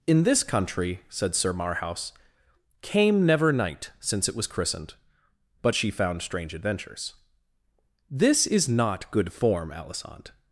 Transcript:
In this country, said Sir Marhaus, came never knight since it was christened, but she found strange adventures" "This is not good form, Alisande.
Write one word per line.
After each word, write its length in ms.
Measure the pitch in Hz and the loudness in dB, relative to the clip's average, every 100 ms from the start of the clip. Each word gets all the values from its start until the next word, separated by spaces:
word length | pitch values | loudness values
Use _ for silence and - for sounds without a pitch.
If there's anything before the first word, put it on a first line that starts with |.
| - | 4
In 160 | 160 | 4
this 200 | 180 269 | 6 2
country, 580 | - 113 92 - 90 90 _ | 2 0 0 -2 -4 -4 _
said 260 | - 95 | -4 -2
Sir 180 | - 92 | 0 0
Marhaus, 580 | 90 87 85 85 87 - _ _ _ _ _ _ _ | -2 -4 -4 -6 -8 -12 _ _ _ _ _ _ _
came 440 | - 208 208 202 170 | -2 2 4 4 4
never 260 | 156 160 | 6 4
knight 400 | 135 95 71 - _ | 2 -2 -4 -14 _
since 280 | - 104 95 | -4 -2 -2
it 80 | 113 | -4
was 120 | - | -6
christened, 460 | - 85 82 78 - _ _ _ _ _ _ | -4 -4 -6 -12 -18 _ _ _ _ _ _
but 140 | 120 | -2
she 160 | 110 110 | 0 -4
found 320 | - 92 87 | -2 -2 -2
strange 320 | - 90 80 | -6 -8 -8
adventures" 600 | 80 95 98 - - - - _ _ _ _ _ _ _ _ _ | -6 -4 -4 -8 -12 -14 -14 _ _ _ _ _ _ _ _ _
"This 360 | 135 240 302 - | 2 4 4 2
is 220 | 208 127 | 2 2
not 420 | 117 113 92 - | 2 0 -2 -2
good 220 | 110 87 | 0 0
form, 400 | - 117 90 80 | 0 2 2 -4
Alisande. 580 | 76 - - - - - _ _ | -10 -12 -12 -12 -16 -20 _ _